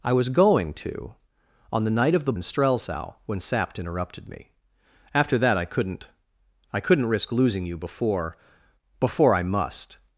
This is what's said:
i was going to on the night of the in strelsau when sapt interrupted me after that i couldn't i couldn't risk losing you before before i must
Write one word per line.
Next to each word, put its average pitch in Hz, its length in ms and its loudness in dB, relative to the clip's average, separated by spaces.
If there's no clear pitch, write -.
i 123 100 0
was 123 160 2
going 131 460 4
to - 400 -10
on 113 120 0
the 110 80 2
night 127 240 2
of 151 100 0
the 135 80 0
in 90 80 -4
strelsau 117 760 -2
when 104 140 -4
sapt 101 400 -4
interrupted 87 500 -6
me - 220 -18
after 143 260 4
that 117 180 4
i 87 80 0
couldn't 95 440 -4
i 104 60 -2
couldn't 139 280 2
risk 110 240 -2
losing 117 340 0
you 87 120 -8
before 87 600 -4
before 139 360 4
i 90 80 0
must 92 560 -4